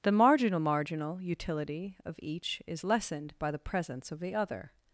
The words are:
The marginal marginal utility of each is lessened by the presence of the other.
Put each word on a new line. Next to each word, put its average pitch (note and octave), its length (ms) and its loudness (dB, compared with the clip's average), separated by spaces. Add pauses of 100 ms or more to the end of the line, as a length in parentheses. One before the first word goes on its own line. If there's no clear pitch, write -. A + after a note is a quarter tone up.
The G3+ 80 4
marginal A3+ 480 6
marginal D#3 600 0
utility E3 720 -4 (100)
of E3 120 -8
each - 480 -6
is E3 200 -8
lessened E3 540 -2
by D3+ 140 -2
the D3+ 60 -6
presence C#3+ 520 -4
of D#3 100 -10
the F3+ 140 -6
other. E3 380 -4 (220)